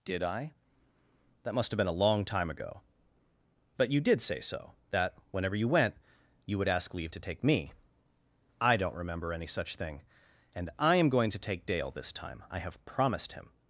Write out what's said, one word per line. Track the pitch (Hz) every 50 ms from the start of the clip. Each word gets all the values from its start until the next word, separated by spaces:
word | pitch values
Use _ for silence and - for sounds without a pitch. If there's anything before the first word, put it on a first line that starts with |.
| _
"Did | - 92 87 90
I? | 87 92 113 143 156 - _ _ _ _ _ _ _ _ _ _ _ _ _ _ _ _ _ _
That | 117 104
must | 123 113 -
have | -
been | 107 101
a | 90
long | 82 87 98 107 107 104 101
time | - 104 95 87 80
ago." | 73 - - 50 - - _ _ _ _ _ _ _ _ _ _ _ _ _ _ _ _ _ _ _
"But | - 131 120
you | 139 143
did | 151 247 233 113
say | - - 78 65
so, | - - - - - - - _ _ _
that, | - 95 90 92 - - _ _
whenever | - 95 92 95 98
you | 104 113
went, | 117 156 170 127 104 - - _ _ _ _ _ _ _ _ _
you | - 104
would | 98 98 95
ask | 90 90 - - -
leave | 90 80 80
to | - 90
take | - 92 82 - -
me." | 139 156 95 71 67 - - _ _ _ _ _ _ _ _ _ _ _ _ _ _ _ _
"I | 117 123 120
don't | 104 92 87 -
remember | 87 87 85 85 85 82 85 85
any | 82 82
such | - - - 85 - -
thing. | - 90 80 73 71 - _ _ _ _ _ _ _ _ _ _
And | 90 90 85 - -
I | 147 156 175
am | 185 165 143
going | 127 123 113 107
to | - 95
take | - - 98 87 -
Dale | - 92 82 67 67
this | - - 65 -
time. | - - - - 64 58 - -
I | - 92
have | 82 90 - - _
promised | - - - 135 131 101 78 - - -
him." | - - - _ _ _